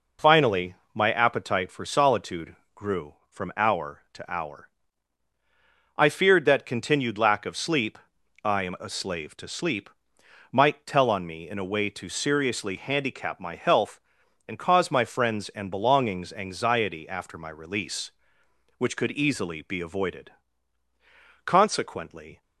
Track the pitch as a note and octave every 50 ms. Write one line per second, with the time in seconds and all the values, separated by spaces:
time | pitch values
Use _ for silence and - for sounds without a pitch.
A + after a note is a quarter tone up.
0 | _ _ _ - - D3+ D#3+ D#3+ C#3+ A#2 G2 F#2 F2+ F2+ F#2 _ _ _ _ G#2+
1 | G#2+ A2 - A2 A#2+ A#2+ - - - - A2 F#2+ F#2 - - - F#2+ - - D3
2 | C#3+ C#3 A#2+ G2 - - F#2+ E2 E2 - - _ _ _ _ - G#2 G#2 G2 F2
3 | D2+ D2 _ _ _ _ _ - G2+ F2 - - G#2+ A2 G#2 E2+ D2+ D2 D2 _
4 | _ _ _ - - - F2+ F2 D#2+ D2+ C#2+ - - _ _ _ _ _ _ _
5 | _ _ _ _ _ _ _ _ _ _ _ _ _ _ _ _ _ _ _ -
6 | D3 D3+ - - F#3+ F#3+ F#3+ F3 C3+ D3 C#3 B2+ - - C3 A#2 - - D3+ C#3+
7 | B2+ A#2 G#2+ G2+ A2+ G#2+ G#2 G2+ - F#2+ E2+ - - - E3 C#3+ A2 G#2+ _ -
8 | _ _ _ _ _ _ _ _ - G#2+ G2+ G2 F#2 F2+ F2 - G#2 G2 - -
9 | - G2 F2 E2 D2+ C#2+ - - F#2+ E2 - - E3 F3 B2+ G2+ - - _ _
10 | _ _ _ _ _ _ - - - _ - B2+ C#3 D3+ - _ _ - - C#3+
11 | C3 A#2+ G#2 F#2+ F2 E2+ D#2+ D#2+ E2+ D#2+ G2+ G2+ F#2+ F#2 G2+ G#2 G#2 G2+ _ -
12 | A2 A2+ - - - D3 C#3+ C#3+ C#3 B2+ A2 - - G2+ F#2+ - - - C#3 C#3+
13 | C#3 C3 - - - E2+ D2+ _ F#2 E2+ E2 - - F3 E3 A#2+ G#2 - - _
14 | _ _ _ _ _ _ _ _ _ - A2 - - - F3+ F3+ E3+ - D3 C3
15 | A2+ - - B2+ B2 A#2 A2 G#2 F#2+ - _ G#2+ G2+ F#2+ G2 G2 G#2 B2 C#3 C#3
16 | C3 A2 F#2+ F2+ F2 E2 - G#2+ G2 F#2+ F#2 E2+ A#2 A#2 A#2+ A#2 G#2+ F#2 E2 D#2+
17 | D#2 - F#2 F2+ F2 - - E2+ E2 D#2+ D#2 D2+ D#2+ E2 G2 G#2+ F2 C2 - -
18 | - - _ _ _ _ _ _ _ _ _ _ _ _ _ _ B2 A#2+ - -
19 | B2 A2+ - C#3+ D3 D3 B2+ - G2+ E2+ E2 D#2 D2 _ G2 F2 E2+ E2 G2 G2
20 | G2 F2+ D#2 C#2 - - - _ _ _ _ _ _ _ _ _ _ _ _ _
21 | _ _ _ - _ _ _ _ _ - E3+ F#3 G#3 G3+ - - A#2 - - F#2
22 | E2 D#2+ - D#2+ D#2 D#2+ - _ _ _ _ _